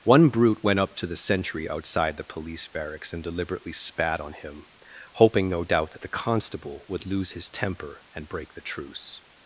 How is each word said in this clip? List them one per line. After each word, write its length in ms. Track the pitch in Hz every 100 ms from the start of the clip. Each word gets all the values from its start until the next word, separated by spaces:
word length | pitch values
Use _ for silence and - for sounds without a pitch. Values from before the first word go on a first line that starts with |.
One 260 | 110 135 160
brute 340 | 113 117 107
went 160 | 104 98
up 160 | 98 -
to 100 | 87
the 80 |
sentry 540 | 85 - 95 87 80 80
outside 480 | 78 - 90 80 73
the 60 |
police 440 | 73 - 80 82 -
barracks 460 | 80 76 78 -
and 100 | 85
deliberately 480 | 82 87 85 92 -
spat 480 | 80 - - 82 80
on 140 | 76
him, 320 | 76 78 73 - - - - -
hoping 340 | - 110 104 95
no 160 | 87
doubt 280 | 85 85 78
that 100 | -
the 60 | -
constable 760 | - - 113 - - 71 71 -
would 180 | 90
lose 280 | 92 98 92
his 160 | 87 -
temper 540 | - 101 87 73 71 -
and 120 | - 76
break 260 | 87 76
the 80 | -
truce. 600 | - - 69 69 - - - -